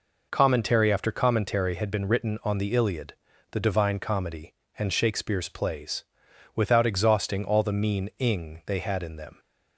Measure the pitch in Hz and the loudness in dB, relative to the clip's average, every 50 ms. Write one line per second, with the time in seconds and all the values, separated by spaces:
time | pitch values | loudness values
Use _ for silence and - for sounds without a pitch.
0 | _ _ _ _ _ _ - - 139 131 131 120 107 - 123 113 107 107 101 - | _ _ _ _ _ _ 2 4 4 4 4 2 2 2 4 4 4 4 2 2
1 | - 113 - - - 123 120 113 104 - - 101 92 92 90 87 107 101 98 101 | 0 -4 -2 2 2 2 2 2 0 0 -2 0 0 0 -2 -2 -4 -4 -2 -4
2 | 98 98 110 123 - 113 107 - - 107 104 101 101 101 113 123 117 104 87 78 | 0 0 0 0 0 -4 -6 -4 -2 -2 -2 0 0 0 2 2 2 0 -2 -4
3 | 73 71 - _ _ _ _ _ _ _ - 107 95 110 92 107 104 101 101 98 | -10 -12 -18 _ _ _ _ _ _ _ -6 0 0 2 2 4 2 2 0 -2
4 | - - 107 98 92 85 80 80 78 - _ _ _ _ _ - 107 98 - - | -2 -2 -2 -2 -2 -4 -6 -8 -12 -16 _ _ _ _ _ -4 -4 -2 0 0
5 | - 113 101 - - - 104 92 - - _ - 107 92 82 76 76 - - - | 0 0 0 -2 -4 -2 -2 -2 -2 -6 _ -4 -4 -4 -4 -6 -8 -10 -10 -10
6 | _ _ _ _ _ _ _ - - - _ - 107 - 123 117 117 117 101 95 | _ _ _ _ _ _ _ -20 -20 -10 _ -2 2 4 4 4 4 2 0 2
7 | 101 110 107 104 - - 101 98 101 98 107 107 104 104 101 101 104 107 104 98 | 4 4 4 2 0 -2 -4 -4 -2 2 2 2 2 2 0 0 0 0 0 0
8 | 95 104 _ _ 131 120 107 90 82 78 78 85 _ - 101 90 - - 98 92 | -2 -4 _ _ -2 0 0 -2 -4 -8 -12 -12 _ -4 -4 -4 -2 -2 -4 -4
9 | 87 82 80 78 76 - - _ _ _ _ _ _ _ _ | -4 -6 -8 -10 -12 -14 -16 _ _ _ _ _ _ _ _